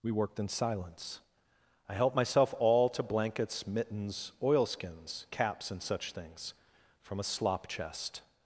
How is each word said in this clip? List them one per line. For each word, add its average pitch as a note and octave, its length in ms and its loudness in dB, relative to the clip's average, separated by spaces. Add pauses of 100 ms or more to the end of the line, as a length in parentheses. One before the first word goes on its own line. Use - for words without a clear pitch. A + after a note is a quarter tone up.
We A2+ 80 -2
worked G#2+ 280 0
in G2+ 80 -2
silence. F#2+ 720 -4 (680)
I G2 60 -8
helped B2+ 220 2
myself C3 420 6
all A#2+ 320 6
to B2 140 -2
blankets, A2 640 -2
mittens, G2+ 640 -4 (100)
oilskins, G#2 880 0
caps, - 420 -2
and F#2 120 -8
such - 300 -2
things, E2 400 -12 (480)
from G2 180 -6
a G2+ 40 -4
slop F#2+ 440 0
chest. - 540 -8 (240)